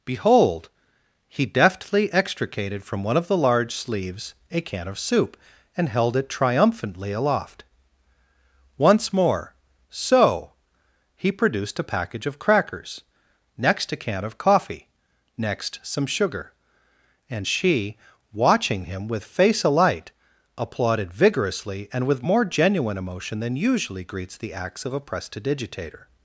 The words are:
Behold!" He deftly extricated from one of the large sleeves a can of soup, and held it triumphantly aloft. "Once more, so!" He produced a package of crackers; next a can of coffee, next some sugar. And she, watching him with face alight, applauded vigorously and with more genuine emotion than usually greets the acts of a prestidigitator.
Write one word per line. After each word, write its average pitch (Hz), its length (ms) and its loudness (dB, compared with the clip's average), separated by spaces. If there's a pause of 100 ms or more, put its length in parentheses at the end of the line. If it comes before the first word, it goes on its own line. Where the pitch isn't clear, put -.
Behold!" 131 640 4 (580)
He - 180 -2
deftly 185 680 2
extricated 104 720 -4
from 98 200 -6
one 117 140 2
of 170 100 -2
the 196 100 2
large 120 360 2
sleeves 98 600 -6 (160)
a 170 120 -4
can 90 260 -8
of 98 120 -10
soup, 214 360 0 (400)
and 170 140 0
held 117 260 2
it 135 140 -2
triumphantly 123 840 0
aloft. 117 520 -4 (1120)
"Once 190 340 4
more, 156 420 0 (360)
so!" 127 640 2 (600)
He 190 160 0
produced 127 460 -2
a 135 60 -4
package 95 420 -6
of 139 140 -8
crackers; - 600 0 (540)
next 143 360 0
a 151 40 -6
can 98 280 -6
of - 140 -10
coffee, 185 500 2 (480)
next - 480 -6
some 143 220 -2
sugar. 135 480 -4 (760)
And 104 180 -6
she, 113 500 0 (360)
watching 117 540 2
him 95 220 -8
with 113 160 -4
face 214 400 2
alight, 147 480 2 (440)
applauded 113 560 -2
vigorously 104 800 0
and 127 140 -2
with 135 160 0
more 202 220 2
genuine 156 520 0
emotion 92 440 -8
than 120 160 -4
usually 160 480 -2
greets 92 340 -8
the 95 160 -10
acts 90 320 -8
of 127 80 -4
a 143 60 -4
prestidigitator. 107 1040 -8 (200)